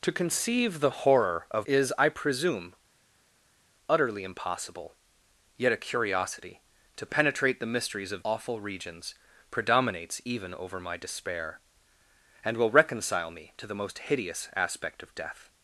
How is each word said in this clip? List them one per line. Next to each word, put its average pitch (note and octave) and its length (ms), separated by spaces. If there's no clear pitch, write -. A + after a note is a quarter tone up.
To F3+ 100
conceive G3 680
the C#3 260
horror G#2+ 460
of G#2+ 160
is, C3+ 320
I C#3+ 100
presume, C3+ 680
utterly A#2+ 360
impossible; - 720
yet B2 160
a A2 60
curiosity F#2 840
to - 80
penetrate C#3 560
the A2+ 120
mysteries G2+ 380
of G2 140
awful A2 380
regions, F2+ 520
predominates A2 760
even G2+ 300
over F#2 240
my F2 180
despair, E2 640
and A2+ 140
will A#2 120
reconcile G#2+ 640
me E2 240
to - 100
the G#2 80
most G2+ 240
hideous G#2+ 560
aspect - 480
of - 140
death. - 340